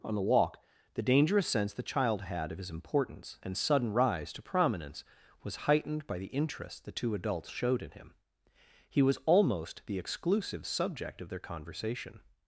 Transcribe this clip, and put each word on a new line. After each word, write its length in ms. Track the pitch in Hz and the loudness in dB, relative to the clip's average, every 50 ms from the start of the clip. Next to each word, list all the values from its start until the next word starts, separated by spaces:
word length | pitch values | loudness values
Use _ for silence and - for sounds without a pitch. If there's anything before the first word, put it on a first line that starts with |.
| - | -2
On 120 | - 107 | 0 0
the 60 | 104 | 0
walk 420 | 95 107 123 117 87 - - - _ _ _ _ _ _ _ | 2 4 6 6 4 4 0 -14 _ _ _ _ _ _ _
the 80 | - | -2
dangerous 460 | 107 123 127 139 147 156 202 208 185 | 2 6 6 6 6 6 4 2 2
sense 260 | - - 113 104 104 - | 2 0 2 0 0 -2
the 100 | - 120 | -6 -8
child 400 | - - 143 131 117 110 92 95 | -2 0 2 2 2 2 0 -2
had 280 | 85 90 87 80 78 | -4 -2 -2 -2 -4
of 60 | 85 | -4
his 120 | 87 92 90 | -6 -6 -6
importance 720 | 80 80 - - - 143 131 - - - - - - _ | -8 -8 -6 0 0 0 0 0 -6 -14 -14 -16 -16 _
and 140 | - 95 92 | -6 -6 -4
sudden 360 | - - - 151 139 123 110 | -4 0 2 2 2 2 2
rise 400 | 101 117 131 120 90 78 78 - | 2 4 4 4 2 -2 -4 -8
to 100 | - - | -10 -14
prominence 640 | - - - 180 175 143 107 87 76 71 71 - - _ - _ _ _ _ _ | -12 -2 0 2 2 2 2 -2 -6 -8 -10 -14 -16 _ -20 _ _ _ _ _
was 140 | - 104 - - - | -10 -10 -8 -2 2
heightened 400 | - 151 151 - - 151 151 - | 4 4 4 2 -2 -4 -6 -4
by 120 | - 95 90 | -6 -6 -6
the 80 | 95 | -4
interest 580 | - - 135 156 156 - - - - - - _ | -4 0 0 0 0 -2 -8 -10 -10 -12 -14 _
the 80 | 107 | -10
two 220 | - - - 117 107 | -6 -4 -2 -2 -2
adults 360 | 98 90 110 95 82 - - | 0 0 -2 -2 -2 -4 -8
showed 320 | - - 123 123 131 113 | -6 -2 0 0 0 0
in 80 | 104 - | -2 -8
him. 240 | - - - - - _ _ _ _ _ _ _ _ _ - _ _ _ _ _ | -12 -16 -18 -18 -20 _ _ _ _ _ _ _ _ _ -20 _ _ _ _ _
He 140 | - 143 | 2 4
was 160 | 135 131 135 - - | 4 4 4 2 2
almost 560 | - 170 202 202 143 101 85 80 - - - _ | 4 6 6 6 4 2 -2 -4 -8 -10 -14 _
the 120 | - 101 92 | -4 -4 -4
exclusive 680 | 85 - - - - 170 196 220 - - - 82 76 | -4 -6 -10 -4 0 0 2 2 0 -4 -8 -8 -6
subject 560 | - - - 170 208 160 - 82 78 - - | -6 -4 -2 -2 -2 -2 -6 -8 -8 -8 -10
of 80 | 92 90 | -8 -8
their 100 | 98 90 | -8 -8
conversation. 840 | - - 87 80 76 82 78 - - 110 123 - - - - - _ _ _ _ _ | -6 -6 -8 -8 -8 -10 -8 -6 -4 -4 -4 -4 -8 -12 -14 -18 _ _ _ _ _